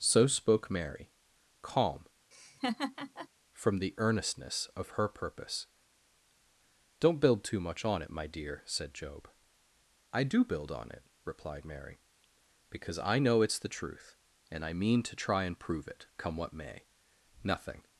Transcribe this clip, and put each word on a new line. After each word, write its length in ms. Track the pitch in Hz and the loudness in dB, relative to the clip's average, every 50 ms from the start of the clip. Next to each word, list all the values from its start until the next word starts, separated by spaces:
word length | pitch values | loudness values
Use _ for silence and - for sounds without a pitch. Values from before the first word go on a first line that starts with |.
| - | 2
So 220 | - - 113 120 | 6 8 8 8
spoke 460 | 139 135 - - - 110 107 - - | 8 4 2 4 4 4 4 4 -2
Mary, 400 | 95 90 82 71 67 - - - _ _ _ _ _ _ _ _ _ _ | -4 -4 -4 -6 -8 -10 -14 -20 _ _ _ _ _ _ _ _ _ _
calm, 440 | - - - 139 117 90 71 - - - _ _ _ _ - - - - - - - 247 226 - 294 269 - - 285 277 _ - 330 - _ _ _ _ _ | -16 -2 0 2 2 2 0 -6 -14 -20 _ _ _ _ -20 -20 -20 -20 -10 -4 -4 -4 -2 -2 -6 -6 -6 -10 -14 -12 _ -14 -16 -16 _ _ _ _ _
from 240 | - - 117 98 | 0 0 0 2
the 160 | 92 95 95 - - | 2 -2 -4 -2 0
earnestness 720 | 110 110 110 107 - - - - 62 62 - - - - _ | 0 2 2 2 0 -4 -6 -6 -8 -8 -6 -6 -6 -8 _
of 220 | - 92 - - | -10 -10 -6 -2
her 100 | - 107 | -2 -2
purpose. 600 | 101 - - - - - - - - - - - _ _ _ _ _ _ _ _ _ _ _ _ _ _ _ _ _ _ _ _ _ _ _ _ _ _ _ | -2 -2 -6 -8 -8 -8 -10 -10 -8 -8 -10 -10 _ _ _ _ _ _ _ _ _ _ _ _ _ _ _ _ _ _ _ _ _ _ _ _ _ _ _
"Don't 220 | - 165 170 143 | 4 4 6 8
build 220 | 151 135 120 101 - | 6 6 6 6 2
too 180 | - - 98 | -4 -4 -2
much 240 | 87 85 82 - - | -2 -4 -6 -2 -2
on 160 | 110 104 87 | 0 0 0
it, 80 | 78 - | -2 -6
my 160 | - 80 76 | -8 -8 -8
dear," 380 | 76 78 80 73 73 73 73 - | -6 -8 -8 -8 -8 -8 -10 -8
said 300 | - - - 78 69 - | -8 -6 -6 -6 -8 -10
Job. 340 | - 80 71 71 71 - - _ _ _ _ _ _ _ _ _ _ _ _ _ _ _ _ - | -10 -10 -10 -12 -14 -18 -20 _ _ _ _ _ _ _ _ _ _ _ _ _ _ _ _ -2
"I 80 | 117 139 | 0 0
do 200 | 135 208 240 247 | 4 4 4 4
build 280 | - 90 76 73 - | 4 0 -4 -4 -6
on 200 | 71 60 57 - | -8 -8 -8 -12
it," 140 | 50 - _ _ _ _ _ | -14 -18 _ _ _ _ _
replied 400 | - - - - 78 73 73 - | -10 -10 -8 -8 -8 -8 -8 -10
Mary, 360 | 80 76 71 71 67 67 _ _ _ _ _ _ _ _ _ _ _ _ _ _ _ | -10 -12 -12 -12 -14 -16 _ _ _ _ _ _ _ _ _ _ _ _ _ _ _
"because 260 | - - - - 82 | -14 -10 -8 -6 -6
I 220 | 85 - 95 107 135 | -4 0 2 2 4
know 240 | 143 120 117 113 110 | 6 6 6 6 6
it's 160 | 107 - - | 4 2 -4
the 100 | - - | -4 -6
truth, 460 | - - 87 76 - - - - - _ _ _ _ _ _ _ | -6 -6 -8 -8 -8 -12 -18 -20 -20 _ _ _ _ _ _ _
and 140 | 82 80 78 | -8 -6 -4
I 80 | 80 85 | -4 -2
mean 300 | 87 98 107 117 120 117 | 2 4 6 6 4 4
to 120 | - - | 0 -8
try 280 | - - - 101 95 95 | -6 0 2 2 2 2
and 160 | 90 87 _ | 0 -4 _
prove 280 | - - 85 78 69 | -4 -2 -2 -2 -4
it, 200 | - - _ - _ _ | -8 -14 _ -18 _ _
come 200 | - - - 80 | -6 -4 -4 -2
what 180 | 80 120 - - | -2 -4 -6 -6
may. 300 | 80 76 - - 90 - _ _ _ _ _ _ _ _ _ _ - - | -10 -12 -12 -14 -16 -18 _ _ _ _ _ _ _ _ _ _ -6 -2
Nothing 420 | 95 92 - - - - 80 - _ _ | -2 -2 -2 -2 -12 -12 -12 -16 _ _